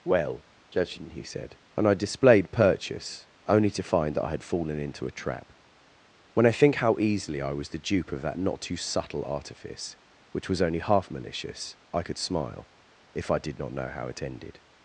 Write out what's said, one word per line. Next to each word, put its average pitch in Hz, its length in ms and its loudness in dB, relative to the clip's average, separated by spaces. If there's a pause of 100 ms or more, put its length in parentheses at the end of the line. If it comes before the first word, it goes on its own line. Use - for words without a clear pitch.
Well?" 78 420 0 (240)
judging 85 420 -4
he 80 120 -10
said, - 340 -12 (180)
and 104 120 4
I 101 60 6
displayed 101 580 6
purchase, - 760 2 (200)
only 104 240 4
to 95 120 -6
find 78 320 0
that - 80 0
I 73 60 -4
had 76 140 -4
fallen 78 360 -2
into 69 260 -6
a 71 60 -4
trap. - 420 -8 (800)
When 117 120 6
I 117 60 8
think 143 240 6
how 113 240 2
easily 98 420 0
I 69 120 -4
was 71 160 -6
the 78 100 -8
dupe 90 320 0
of 67 100 -6
that 73 160 -4
not 92 240 -2
too 87 160 -6
subtle - 480 -4
artifice, - 720 -10 (360)
which - 160 -6
was 92 140 0
only 82 180 2
half 98 320 2
malicious, - 680 -10 (160)
I 85 100 0
could - 180 -6
smile, 69 500 -4 (460)
if 78 160 -6
I 78 80 4
did 73 220 -6
not 65 120 -6
know 65 160 -6
how 65 200 -8
it - 140 -10
ended. 64 380 -12 (240)